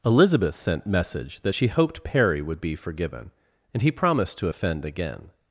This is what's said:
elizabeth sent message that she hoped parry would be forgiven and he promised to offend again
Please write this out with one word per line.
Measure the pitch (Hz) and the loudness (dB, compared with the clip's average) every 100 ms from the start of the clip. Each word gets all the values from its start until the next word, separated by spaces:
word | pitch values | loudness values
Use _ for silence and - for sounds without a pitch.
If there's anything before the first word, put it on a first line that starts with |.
elizabeth | 120 120 190 151 85 | 4 6 6 6 2
sent | - - 80 104 | -2 -2 -2 0
message | 92 87 80 65 - | 0 0 -6 -10 -4
that | 98 | -4
she | - 123 | 0 0
hoped | - 165 - | 2 0 -2
parry | - 143 107 76 | -2 2 2 2
would | 73 80 | -4 -4
be | 82 | -4
forgiven | 78 - 78 82 62 57 _ _ _ _ | -6 -8 -6 -6 -6 -16 _ _ _ _
and | 123 | 0
he | 147 | 0
promised | 156 175 147 92 - | 2 0 2 -2 -2
to | 90 | -4
offend | - 90 80 | -2 -4 -4
again | 76 73 82 50 - _ _ | -6 -6 -8 -8 -18 _ _